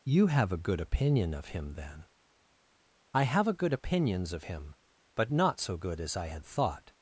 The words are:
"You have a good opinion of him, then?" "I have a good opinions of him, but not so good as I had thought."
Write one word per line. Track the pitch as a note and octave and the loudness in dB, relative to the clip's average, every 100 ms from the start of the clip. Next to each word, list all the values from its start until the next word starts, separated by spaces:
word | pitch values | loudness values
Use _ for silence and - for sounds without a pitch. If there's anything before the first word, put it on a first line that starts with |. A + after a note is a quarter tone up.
"You | - D#3 G3+ | 4 4 6
have | C#3+ G2+ | 4 2
a | F2 | 0
good | F2 F2 | 0 -2
opinion | - - C#3 C#3 E2+ | 0 2 4 4 2
of | D2 - | -4 -6
him, | F2 D2 | -8 -8
then?" | C#2+ C#2+ D2+ - _ _ _ _ _ _ _ _ _ _ | -10 -12 -14 -20 _ _ _ _ _ _ _ _ _ _
"I | C3+ | 2
have | C3+ D#3+ G#3+ | 4 2 2
a | |
good | F#3+ F3 | 0 0
opinions | C3+ - F3+ C#3+ F#2 F2 | 0 0 0 2 0 -4
of | E2 | -6
him, | - E2 C#2+ - _ _ _ | -8 -10 -10 -18 _ _ _
but | - A#2 | -2 0
not | D3 F#3 - | 2 2 0
so | - F2 | -6 -4
good | F#2 D#2+ | -4 -6
as | D#2+ F#2+ | -6 -6
I | E2 | -6
had | D#2 - | -10 -8
thought." | - A#2 D2+ - _ | -2 -2 -2 -16 _